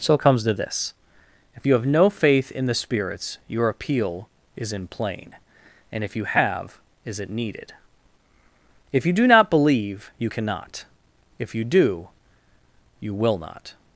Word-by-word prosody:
So 155 - +4
it - - -2
comes 130 -5 +4
to 110 -1 +1
this: - - -3 0.6
If - - -8
you 140 - +5
have 125 -1 +2
no 160 +8 +5
faith 140 -9 +2
in 130 -1 -3
the 120 - 0
spirits 110 -5 -3
your 115 +1 0
appeal 110 -5 -3 0.3
is 115 -3 -6
in 95 -3 -8
plain; - - -7 0.6
and 110 -1 -5
if - - -11
you 110 - -4
have - - 0 0.3
is 105 -2 -7
it 100 -2 -8
needed? 110 0 -8 1.2
If 135 - +1
you 175 - +3
do 225 +7 +4
not 225 -3 +9
believe, 120 - +1
you 115 - -3
cannot. 110 -1 -6 0.5
If - - -8
you 115 - -2
do 100 - +2 0.9
you 105 -1 -8
will 110 -1 +1
not. 80 - -15
115 Hz, 165 wpm, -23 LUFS, 105-140 Hz, 1.2 s, not